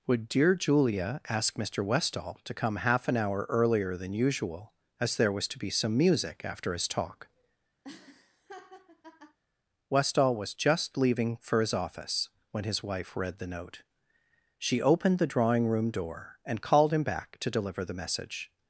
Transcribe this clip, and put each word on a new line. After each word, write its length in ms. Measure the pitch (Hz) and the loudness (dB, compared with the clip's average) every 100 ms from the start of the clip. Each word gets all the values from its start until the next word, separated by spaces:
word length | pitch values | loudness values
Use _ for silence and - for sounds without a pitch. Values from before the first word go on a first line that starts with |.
| - | 0
Would 200 | 123 113 | -2 0
dear 280 | 131 165 | 4 4
Julia 640 | 185 - 147 127 98 90 143 - | 4 4 4 4 0 -2 -6 -4
ask 300 | 110 - - | -2 -2 -2
Mister 240 | 107 - | -4 -2
Westall 560 | 101 131 - - 85 - | 0 0 0 -6 -10 -12
to 120 | - | -12
come 220 | - 117 101 | -4 -2 0
half 300 | 120 123 - | 0 2 2
an 80 | |
hour 300 | 120 104 98 - | 0 0 -2 0
earlier 460 | 117 117 110 95 | 2 4 2 0
than 180 | 90 92 | -4 -4
usual, 600 | 104 131 135 98 82 107 _ _ _ | 0 0 0 -6 -6 -14 _ _ _
as 160 | 120 | -4
there 160 | - 110 | 2 2
was 160 | 101 - | 2 -6
to 100 | - | -6
be 100 | 98 | -6
some 260 | - 113 | -2 0
music 480 | 113 180 139 85 - | 2 4 2 -2 -8
after 300 | 98 - 98 | -12 -8 -6
his 140 | 87 - | -4 -4
talk'? 400 | - 95 - - _ _ _ _ _ 277 - - - _ _ _ 370 392 381 _ 330 320 _ 302 _ _ _ _ _ _ | -4 -6 -10 -20 _ _ _ _ _ -18 -18 -20 -20 _ _ _ -20 -18 -20 _ -20 -20 _ -20 _ _ _ _ _ _
Westall 460 | 135 143 - 135 | 2 2 2 2
was 180 | 113 98 | 2 -6
just 480 | - 139 170 - - | 0 2 2 -2 2
leaving 380 | 131 120 117 113 | 2 2 -2 -4
for 240 | - 113 | 0 0
his 120 | 110 | 2
office 560 | 95 87 - 78 - - _ _ | -2 -4 -8 -8 -6 -6 _ _
when 140 | 107 | -6
his 180 | 104 101 | -4 -6
wife 340 | 101 95 90 - | -4 -6 -6 -6
read 220 | 92 92 | -6 -6
the 80 | 90 | -8
note. 380 | 87 90 - _ _ _ _ _ _ _ _ | -8 -10 -16 _ _ _ _ _ _ _ _
She 240 | - 120 | -2 2
opened 380 | 131 170 190 180 | 4 4 4 2
the 100 | 151 | 2
drawing 380 | 131 113 120 117 | 2 4 4 4
room 240 | 113 113 | 2 0
door 480 | 107 82 82 - - | -2 -6 -8 -14 -16
and 160 | - 113 | -6 -6
called 320 | - 147 151 | 4 6 6
him 120 | 156 | 2
back 340 | 139 82 - - | 0 -4 -8 -8
to 140 | - | -4
deliver 320 | 113 98 92 | -2 -2 -4
the 100 | 90 | -6
message. 560 | 92 82 - 87 - - _ | -6 -6 -8 -8 -12 -12 _